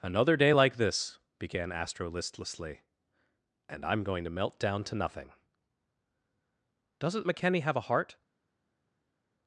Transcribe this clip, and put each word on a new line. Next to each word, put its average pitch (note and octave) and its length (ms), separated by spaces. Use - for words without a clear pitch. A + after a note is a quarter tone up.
"Another A#2 320
day C#3+ 160
like C3+ 260
this," - 420
began F2+ 340
Astro E2+ 380
listlessly, E2+ 720
"and D2 160
I'm G2+ 180
going F#2 220
to E2 60
melt F#2+ 280
down G2+ 260
to - 120
nothing. E2 360
Doesn't F3 260
McKenny F3+ 360
have C#3 140
a A#2+ 60
heart?" C3+ 340